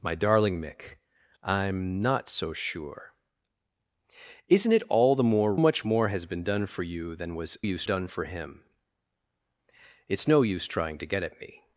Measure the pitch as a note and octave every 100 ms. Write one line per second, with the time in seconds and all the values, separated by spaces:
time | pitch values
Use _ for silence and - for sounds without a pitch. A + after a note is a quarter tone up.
0 | - E2 G#2 A2 G#2 F2 D#2 - - -
1 | _ _ _ _ - G2 G2 F#2+ F#2 F#2+
2 | A#2 C3 - - E2 D#2 - E2+ D2 -
3 | - _ _ _ _ _ _ _ _ _
4 | _ - - - _ G3 A3+ A3+ - A2
5 | B2+ C3+ A#2+ G#2+ G#2 G2+ D#3+ - G#2+ A2+
6 | A2 G2 E2+ F2 F2 G2+ G2+ - F2 E2+
7 | E2+ E2 E2+ E2 E2 - G#2 F2+ - F#2+
8 | F#2 - D#2+ F2 D#2 - _ _ _ _
9 | _ _ _ _ _ _ _ _ - _
10 | - G2 - D3+ A#2 F2+ - - D#2+ D2+
11 | D#2+ G2 E2+ - - - _